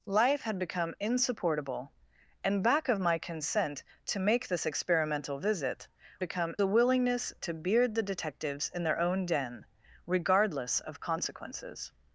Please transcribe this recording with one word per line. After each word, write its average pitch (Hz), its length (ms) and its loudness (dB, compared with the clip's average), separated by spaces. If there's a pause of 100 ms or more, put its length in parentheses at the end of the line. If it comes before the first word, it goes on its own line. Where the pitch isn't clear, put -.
Life 240 340 4
had 214 160 -2
become 170 420 -2
insupportable; 165 920 -2 (520)
and 196 200 2
back 269 260 2
of 202 100 2
my 170 200 2
consent 160 640 -4 (240)
to - 120 -2
make 214 280 2
this - 180 -2
experimental 151 720 0
visit 160 500 -2 (300)
become 170 440 -2
a 196 60 6
willingness 247 720 2
to 165 120 -4
beard 208 420 2
the 226 60 2
detectives 156 720 -4
in 175 100 -2
their 156 140 2
own 180 280 2
den, 131 400 -2 (420)
regardless 180 720 2
of 156 220 -10
consequences. - 920 -6 (220)